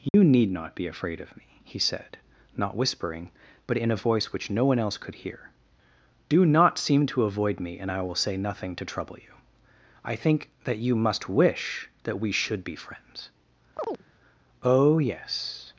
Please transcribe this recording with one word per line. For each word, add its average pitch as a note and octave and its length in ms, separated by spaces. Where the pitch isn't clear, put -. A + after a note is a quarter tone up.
"You G3+ 200
need B2 280
not E2 220
be F2+ 140
afraid E2 340
of - 160
me," - 260
he - 140
said, - 400
not G2+ 180
whispering, F2 540
but A#2+ 100
in A#2 140
a A2 160
voice A2+ 260
which - 160
no A2 160
one C3+ 140
else G#2+ 180
could - 160
hear. - 380
"Do F3 160
not E3 360
seem C#3+ 280
to A#2+ 180
avoid G#2 340
me, F2 180
and G2 140
I F#2+ 100
will F2+ 140
say G2 200
nothing F#2+ 420
to F#2+ 80
trouble - 320
you. - 160
I A#2 120
think D#3 340
that A2+ 160
you A#2+ 160
must A2 340
wish - 640
that G2+ 140
we G#2 120
should F#2+ 320
be D#2+ 120
friends." - 540
"Oh, C3+ 360
yes." - 800